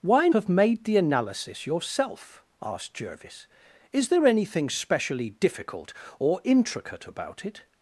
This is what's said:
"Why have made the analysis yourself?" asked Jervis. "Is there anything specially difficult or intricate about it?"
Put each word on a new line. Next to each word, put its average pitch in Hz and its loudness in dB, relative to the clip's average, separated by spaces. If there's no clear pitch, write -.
"Why 269 4
have 208 2
made 214 4
the 214 2
analysis 123 -2
yourself?" - -4
asked - -10
Jervis. - -14
"Is 262 -2
there 339 4
anything 190 2
specially 127 -4
difficult - -4
or 160 0
intricate - 0
about 78 -12
it?" 208 -12